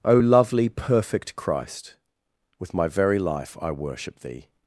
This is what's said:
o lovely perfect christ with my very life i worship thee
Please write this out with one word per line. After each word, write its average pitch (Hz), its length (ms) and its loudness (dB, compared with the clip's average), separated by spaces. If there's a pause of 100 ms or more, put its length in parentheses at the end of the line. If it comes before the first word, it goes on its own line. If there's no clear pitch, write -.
o 117 140 6
lovely 120 540 4
perfect - 680 -2
christ - 600 -8 (640)
with 92 120 -12
my 87 140 0
very 98 320 2
life 76 420 -6
i 82 120 -4
worship 71 480 -10
thee 64 280 -14 (180)